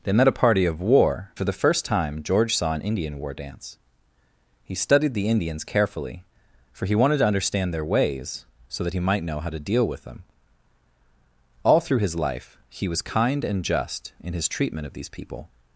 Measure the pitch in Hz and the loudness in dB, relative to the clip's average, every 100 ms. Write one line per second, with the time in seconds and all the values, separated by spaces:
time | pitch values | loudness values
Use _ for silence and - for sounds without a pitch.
0 | - 104 131 - 123 98 90 80 95 135 | 4 6 6 6 4 4 2 0 4 6
1 | 82 69 98 - 95 95 147 175 - 104 | 6 2 -8 -4 -4 2 0 0 -2 -2
2 | 78 76 76 95 113 - 82 80 101 107 | 0 -4 0 2 2 0 -2 -2 -2 -4
3 | 78 71 71 69 71 73 - - _ _ | -4 -6 -8 -8 -12 -12 -18 -20 _ _
4 | _ _ _ _ _ _ - 92 - 143 | _ _ _ _ _ _ -10 -6 2 4
5 | 147 113 104 113 82 80 - 104 104 80 | 4 0 2 2 0 -6 -2 0 0 -2
6 | 67 82 - _ _ _ _ - 98 104 | -8 -10 -18 _ _ _ _ -8 0 2
7 | 135 147 110 98 - 98 90 82 78 113 | 4 4 2 2 -2 -2 -2 -2 0 0
8 | 90 67 67 - _ _ - - 87 87 | 0 -2 -8 -14 _ _ -14 -4 -2 0
9 | 90 101 82 76 82 78 73 117 98 67 | 0 0 -2 -4 -4 -6 -2 0 0 -2
10 | - 60 - _ _ _ _ _ _ _ | -12 -16 -18 _ _ _ _ _ _ _
11 | _ _ _ _ _ _ 110 160 - 131 | _ _ _ _ _ _ 4 4 4 0
12 | 98 82 71 64 - _ _ - 95 82 | 2 0 -2 -4 -12 _ _ -6 -4 -4
13 | - 110 120 143 120 98 - 78 62 - | -2 0 0 0 -2 -2 0 -2 -2 -10
14 | - _ 85 85 - - 139 80 73 71 | -14 _ -6 -4 -4 -2 -4 -2 -8 -10
15 | 69 - 76 58 87 _ _ | -12 -12 -12 -12 -12 _ _